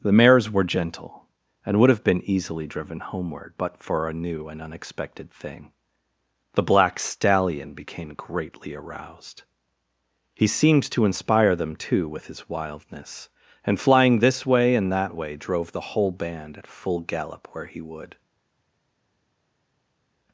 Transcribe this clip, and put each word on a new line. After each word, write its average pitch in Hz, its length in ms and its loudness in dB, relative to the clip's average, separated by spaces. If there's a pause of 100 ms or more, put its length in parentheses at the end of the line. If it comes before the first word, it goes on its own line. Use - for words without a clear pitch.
The 104 80 2
mares 117 380 8
were 98 140 2
gentle, - 640 -6 (360)
and 101 160 0
would 127 120 8
have 110 120 0
been 92 200 2
easily 90 420 -2
driven 80 360 -10
homeward 82 540 -8
but - 280 -6
for 80 260 -2
a 80 40 -6
new 82 360 -6
and 78 100 -12
unexpected - 720 -12
thing. - 440 -16 (800)
The 98 80 2
Black 95 340 2
Stallion 87 800 0
became 76 400 -12
greatly 80 580 -8
aroused. 76 680 -16 (920)
He 110 140 2
seemed 151 420 4
to 113 160 0
inspire 104 500 2
them 80 200 -6
too 90 340 -2
with 76 160 -10
his - 240 -18
wildness, 76 800 -12 (340)
and 101 160 0
flying 127 400 6
this 127 240 2
way 123 300 2
and 98 180 0
that 95 240 -2
way 76 200 -8
drove 85 360 -4
the - 220 -10
whole 101 180 0
band 82 460 -10
at - 100 -18
full 87 340 -6
gallop 80 500 -10
where 78 160 -10
he 82 140 -12
would. 80 340 -14 (2250)